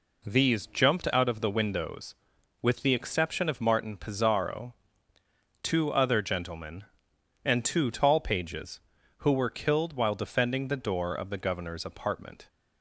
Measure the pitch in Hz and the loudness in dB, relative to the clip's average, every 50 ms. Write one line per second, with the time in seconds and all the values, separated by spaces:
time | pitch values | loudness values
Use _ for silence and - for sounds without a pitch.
0 | _ _ _ _ _ 104 101 131 135 131 117 104 - - - - 131 135 165 180 | _ _ _ _ _ 0 2 4 4 4 2 0 -2 -8 0 4 4 4 4 2
1 | - - - 127 127 123 113 107 113 104 98 110 107 107 95 87 80 - - - | -2 0 2 2 2 2 0 0 -2 0 0 0 -2 0 -2 -2 -4 -4 -8 -12
2 | - - - _ _ _ _ _ _ _ _ _ - 120 123 - - 139 127 117 | -14 -16 -18 _ _ _ _ _ _ _ _ _ 0 0 0 2 2 2 2 2
3 | - - - - 160 - - - 180 165 135 - 117 113 113 110 - 110 104 - | -2 -2 0 0 0 0 0 -2 -2 -2 -2 0 2 2 2 2 0 -4 -10 -8
4 | - 110 101 98 113 113 110 98 90 87 - - 120 123 - _ _ _ _ _ | -8 -8 -2 2 2 4 4 2 0 -2 -4 -8 -10 -12 -14 _ _ _ _ _
5 | _ _ _ _ _ _ _ _ _ _ _ _ - - - 165 156 147 - 147 | _ _ _ _ _ _ _ _ _ _ _ _ -4 0 0 2 2 2 2 2
6 | 135 123 123 107 98 - 98 90 87 92 85 82 82 78 80 95 - _ _ _ | 4 4 4 2 2 0 -2 -2 -2 -6 -8 -10 -10 -10 -10 -12 -14 _ _ _
7 | _ _ _ _ _ _ _ _ _ 139 123 120 117 - - 175 147 117 110 - | _ _ _ _ _ _ _ _ _ 0 0 2 0 0 0 0 0 0 0 2
8 | - 139 151 160 - - 107 92 87 82 - 78 - - - - _ _ _ _ | 4 4 4 4 2 0 -2 -2 -2 -6 -8 -10 -10 -12 -16 -18 _ _ _ _
9 | _ _ _ _ - 147 139 131 127 117 - - - 151 147 156 165 170 151 127 | _ _ _ _ 0 2 2 2 0 -2 -4 -2 0 0 0 0 0 -4 -2 0
10 | 117 107 104 98 101 - - 131 123 120 127 135 135 131 139 131 - 113 92 90 | 0 0 0 -2 -6 -2 0 0 2 2 0 -4 -2 -4 -4 -2 -2 -2 0 0
11 | 87 87 82 - 98 98 101 92 - 95 90 87 87 85 82 82 - 87 - - | 0 -2 -2 -4 -4 -6 -6 -2 -2 -2 -2 -2 -4 -8 -8 -8 -8 -10 -12 -4
12 | - 107 98 - - - - - - _ _ _ _ _ _ _ | -2 -2 -2 -2 -8 -16 -16 -18 -20 _ _ _ _ _ _ _